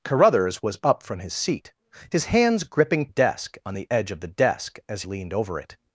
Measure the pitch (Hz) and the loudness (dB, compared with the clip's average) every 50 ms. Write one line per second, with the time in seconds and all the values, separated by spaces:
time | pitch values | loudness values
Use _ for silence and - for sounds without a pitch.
0 | _ - 139 131 185 226 139 101 92 92 92 - - 107 101 - - 143 - - | _ 0 4 6 6 6 6 4 2 0 -2 -4 -4 -6 -6 0 2 2 2 2
1 | - - 110 90 95 90 - - - - 147 - _ - _ _ _ _ - - | -2 -10 -10 -8 -8 -10 -8 -6 -2 -4 -4 -4 _ -18 _ _ _ _ -20 -20
2 | - - - 165 - - - 233 240 233 233 214 160 - - 147 151 - 156 156 | -10 -4 -4 -4 -2 2 2 2 4 4 2 -2 -4 -4 2 2 2 4 2 0
3 | 147 - - - 131 107 65 - - - - - _ 95 98 98 - _ 123 117 | 0 -2 2 2 2 2 2 -4 -14 -16 -16 -14 _ -10 -10 -10 -6 _ -2 -2
4 | 104 101 98 78 - 80 87 - 131 117 - - - - _ - _ - 107 98 | -2 -2 -8 -10 -10 -12 0 0 2 2 2 -2 -8 -14 _ -18 _ -12 -10 -10
5 | - 92 98 98 92 87 92 104 110 92 85 76 - - - _ _ _ | -8 -10 -10 -10 -8 -6 -4 -4 -4 -4 -6 -10 -10 -12 -20 _ _ _